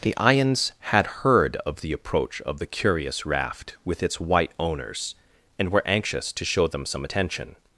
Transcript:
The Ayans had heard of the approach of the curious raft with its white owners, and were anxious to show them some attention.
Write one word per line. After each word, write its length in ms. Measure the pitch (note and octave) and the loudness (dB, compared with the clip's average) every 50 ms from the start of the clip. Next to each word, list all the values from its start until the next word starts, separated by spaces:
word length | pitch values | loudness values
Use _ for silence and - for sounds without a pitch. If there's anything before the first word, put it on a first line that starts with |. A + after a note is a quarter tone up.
The 140 | - A#2 - | 0 0 0
Ayans 540 | - G#2+ A#2+ C3+ C3+ C3+ C3+ C3 - - - - _ | 4 4 6 6 6 4 4 2 2 0 -4 -6 _
had 260 | - - - G#2 G2 | -4 2 4 4 4
heard 520 | - - - - C#3 B2+ G#2 D#2 C2 - | 2 -4 0 2 4 6 6 4 4 0
of 240 | - - - D#2 - | -4 -6 -6 -6 -6
the 120 | - D#2+ D2 | -4 -4 -4
approach 480 | - _ - - D#2+ C2 - - - | -4 _ 0 0 0 0 0 -6 -8
of 160 | - C2+ D2 | -6 -6 -4
the 80 | C#2+ - | -4 -6
curious 580 | - - - - G#2+ F2 D#2+ C#2+ C2+ - - - | -8 -6 0 2 2 2 2 -2 -4 -6 -6 -2
raft 520 | - D2 C#2 C2 B1 - - - - - _ _ | -2 0 0 0 -4 -6 -10 -14 -18 -18 _ _
with 160 | F2+ E2+ - | -4 -2 0
its 180 | F#2+ F2 - - | -2 -2 -2 -4
white 320 | E2+ E2 F2+ E2+ E2 - _ | 0 2 4 4 2 2 _
owners, 560 | - E2 E2 D#2+ C#2 B1 G#1+ - - - - - _ _ _ _ _ _ _ _ - | -2 -2 -2 -2 -2 -6 -8 -8 -8 -8 -10 -10 _ _ _ _ _ _ _ _ -2
and 120 | F#2+ F2 | -2 2
were 120 | G2 G2+ - | 2 2 2
anxious 460 | F#2 G2 G#2+ - - - B1+ - - - | 2 0 0 0 -2 -4 -4 -6 -6 -6
to 100 | - - | -6 -4
show 240 | - - F#2+ E2+ | -2 2 2 2
them 200 | D#2 - C#2+ C2+ | 2 0 -4 -6
some 180 | - - C#2 C#2 | -6 -6 -6 -6
attention. 540 | C#2+ - G2 F#2+ F2 - - B1+ - D#2+ _ _ _ _ | -4 -2 -2 -2 -2 -4 -8 -10 -12 -16 _ _ _ _